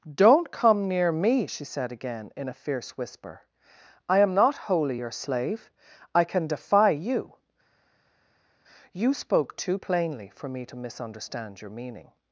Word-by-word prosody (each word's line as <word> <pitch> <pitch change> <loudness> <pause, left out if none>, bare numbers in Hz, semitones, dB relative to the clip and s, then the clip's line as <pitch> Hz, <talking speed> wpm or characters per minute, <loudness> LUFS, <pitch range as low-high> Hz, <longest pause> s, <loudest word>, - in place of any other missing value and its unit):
Don't 270 - +7
come 215 -4 +4
near 180 -2 +2
me!' 215 +9 +2
she 145 - -8
said 130 -3 -5
again 115 -3 -8
in 140 - -6
a 130 - -6
fierce 135 -1 -6
whisper.' - - -11 0.7
I 185 +2 +5
am 200 -2 +5
not 260 +9 +5
wholly 150 - -1
your 120 -1 -6
slave. 130 - -4 0.5
I 175 - +7
can 170 -1 -2
defy 200 +7 +4
you! 190 - -3 1.6
You 235 +9 +1
spoke - - 0
too 185 +1 -2
plainly 165 - -3
for 140 - -10
me 130 -1 -8
to 125 - -16
misunderstand 115 -4 -9
your 105 - -12
meaning. 120 +1 -12
155 Hz, 150 wpm, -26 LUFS, 125-195 Hz, 1.6 s, Don't